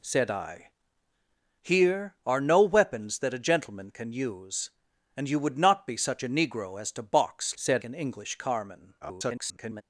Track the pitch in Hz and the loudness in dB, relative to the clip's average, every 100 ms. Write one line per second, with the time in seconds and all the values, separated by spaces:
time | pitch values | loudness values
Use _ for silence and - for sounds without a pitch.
0 | - 135 113 101 82 87 - _ _ _ | -2 -2 -2 -4 -8 -14 -20 _ _ _
1 | _ _ _ _ _ _ - 185 180 190 | _ _ _ _ _ _ 0 4 4 4
2 | 202 _ - 131 139 175 208 214 196 117 | -6 _ -2 0 6 6 8 6 4 -2
3 | 107 - 135 127 123 165 - 101 95 - | -8 -4 -4 -2 2 2 0 -14 -14 -12
4 | 117 120 131 92 95 - - _ _ _ | -8 -4 -6 -6 -10 -10 -10 _ _ _
5 | _ - 139 147 143 131 185 196 - 117 | _ -8 -2 -2 -2 4 4 4 -2 -4
6 | - 127 123 143 151 117 95 98 107 - | -4 -4 -2 0 0 -2 -8 -8 -10 -10
7 | 107 151 113 - - - - 127 117 147 | 2 2 2 -4 -10 -4 0 0 -2 -8
8 | 143 110 101 - 135 117 101 90 92 _ | -8 -8 -12 -8 -4 -4 -6 -16 -20 _
9 | - 92 127 120 - - 110 107 | 0 2 2 -4 -8 -8 -10 -10